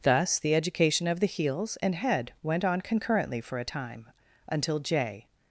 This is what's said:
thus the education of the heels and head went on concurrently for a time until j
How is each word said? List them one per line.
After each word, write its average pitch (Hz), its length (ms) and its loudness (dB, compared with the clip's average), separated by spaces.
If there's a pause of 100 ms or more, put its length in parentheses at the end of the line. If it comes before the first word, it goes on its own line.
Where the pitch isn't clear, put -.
thus 143 360 2
the 156 160 2
education 160 520 2
of 170 120 0
the 196 80 2
heels 160 540 -2
and 190 140 0
head 165 360 -2 (100)
went 165 240 0
on 180 160 2
concurrently 202 600 0
for 123 180 -6
a 123 60 -4
time 117 420 -8 (400)
until 151 320 0
j 123 480 -2 (240)